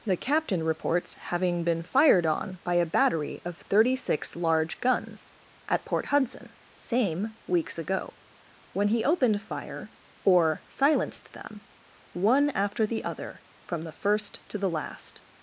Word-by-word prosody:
The 190 -5 +1
Captain 265 - 0
reports 160 +2 -1
having 175 -1 -1
been 165 -1 0
fired 195 - +5
on 185 +4 -1
by 175 - -1
a 175 -1 +3
battery 160 -1 +1
of 175 -1 -4
thirty 220 +8 +3
six 260 -11 -2
large 165 -1 0
guns, 255 +1 -1 0.3
at - - 0
Port - - -1
Hudson, 280 -3 0 0.2
same 220 -3 -1
weeks 175 -2 0
ago, 185 +3 -3 0.6
when 205 +1 +2
he 225 +1 +1
opened 255 -9 +3
fire - - -7 0.3
or 170 -5 +4
silenced 285 +3 +1
them, 210 -1 -12 0.5
one 250 +11 +3
after 205 -2 0
the 225 0 -3
other, - - -6 0.2
from 170 -2 -4
the 165 - -7
first 205 +4 -1
to - - -3
the 195 -1 0
last. 160 -3 -6
190 Hz, 150 wpm, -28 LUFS, 170-225 Hz, 0.6 s, fired